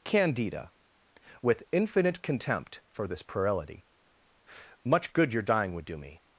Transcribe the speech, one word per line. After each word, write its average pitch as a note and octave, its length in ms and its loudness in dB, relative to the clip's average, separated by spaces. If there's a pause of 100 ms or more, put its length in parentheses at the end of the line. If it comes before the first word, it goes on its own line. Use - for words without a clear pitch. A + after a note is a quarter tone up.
CANDIDA A#2+ 680 0 (680)
(with A#2+ 200 4 (120)
infinite F3+ 480 2
contempt - 680 -4
for - 180 -6
this F2 160 -6
puerility). F#2+ 640 -4 (960)
Much D#3 300 2
good D3+ 220 2
your A2+ 80 0
dying G#2 320 0
would E2 100 -8
do E2 140 -10
me! C#2+ 240 -16 (160)